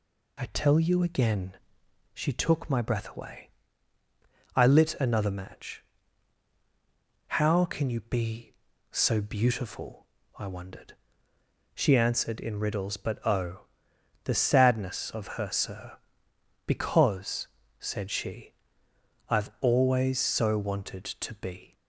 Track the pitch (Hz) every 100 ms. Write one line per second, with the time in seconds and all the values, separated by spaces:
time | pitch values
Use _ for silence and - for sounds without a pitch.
0 | _ _ _ - 123 - 143 156 165 180
1 | 175 - 113 104 92 - _ _ _ _
2 | _ - - - - 160 - 131 113 104
3 | - - - - - _ _ _ _ _
4 | _ _ _ _ _ - 127 143 156 -
5 | 127 110 104 98 95 - - - _ _
6 | _ _ _ _ _ _ _ _ _ _
7 | _ _ _ - 151 175 175 - 135 117
8 | - 123 113 113 - _ _ _ _ -
9 | - 110 104 101 120 - 117 - 73 -
10 | _ _ _ - 101 90 92 98 - -
11 | _ _ _ _ _ _ _ - - 127
12 | 117 117 - 113 117 104 107 104 98 -
13 | - 104 117 98 90 90 - _ _ _
14 | _ _ - 120 - 135 127 113 95 -
15 | - 113 98 - 98 - - 104 117 -
16 | _ _ _ _ _ _ - - - 170
17 | 127 95 98 - - _ _ _ - 113
18 | 101 - 104 101 - _ _ _ _ _
19 | _ _ _ 110 104 _ 127 123 131 127
20 | 131 127 - - 113 107 101 98 98 95
21 | - - - 104 95 92 - _